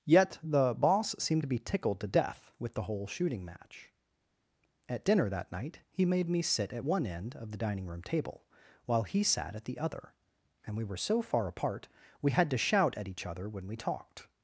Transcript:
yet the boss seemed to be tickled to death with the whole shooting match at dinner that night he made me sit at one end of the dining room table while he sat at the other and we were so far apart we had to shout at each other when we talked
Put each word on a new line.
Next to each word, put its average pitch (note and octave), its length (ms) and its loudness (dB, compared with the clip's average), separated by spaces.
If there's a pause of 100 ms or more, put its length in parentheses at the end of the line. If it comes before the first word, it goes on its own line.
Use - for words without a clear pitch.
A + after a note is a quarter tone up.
yet F#3 360 6
the C#3 360 4
boss F3+ 420 2
seemed D#3+ 240 2
to D3+ 60 -4
be B2+ 120 0
tickled - 420 -2
to G#2 60 -4
death - 520 0
with A#2+ 160 -6
the A2 80 -2
whole G2+ 240 -4
shooting B2 380 -4
match - 480 -16 (960)
at B2 160 -4
dinner F#3 240 4
that F#2 220 -4
night A#2 380 -8
he F#3 160 0
made F3+ 240 0
me E3+ 120 0
sit - 320 -2
at A#2+ 120 -6
one D#3 240 0
end F#2 280 -6
of A2+ 160 -10
the G#2+ 80 -8
dining G2 280 -2
room E2+ 160 -6
table - 440 -4 (400)
while A#2 160 4
he G3 200 0
sat E2 320 0
at - 120 -8
the - 120 -6
other - 360 -6 (520)
and G#2 100 -4
we A2+ 80 -2
were G2 120 -4
so A3+ 240 0
far A#2 280 0
apart G#2 400 -4 (340)
we C#3+ 80 4
had C#3+ 200 4
to C3 80 0
shout F3 380 4
at G2+ 120 -4
each - 180 -8
other F2+ 220 -6
when G2 180 -6
we G#2+ 100 -6
talked - 520 -6 (160)